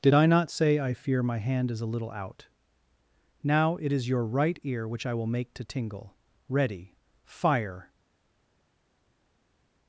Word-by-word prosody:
"Did 140 0 +7
I 150 +2 +8
not 170 0 +6
say 150 -2 +3
I 130 -3 -1
fear 125 +1 -1
my 120 -1 -1
hand 125 +2 -1
is 115 -1 -5
a - - -3
little 115 0 -4
out? 100 -4 -11 1.0
Now 155 +3 +3
it 145 -2 -3
is 135 -4 0
your 125 -2 +1
right 145 +9 +1
ear 125 -5 -4
which 115 +2 -6
I 120 - -2
will 115 -1 -3
make 120 +1 -3
to 125 - -9
tingle. 105 -2 -8 0.3
Ready! 110 -10 -1 0.3
Fire!" 95 -5 -1
125 Hz, 160 wpm, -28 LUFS, 115-140 Hz, 1.0 s, I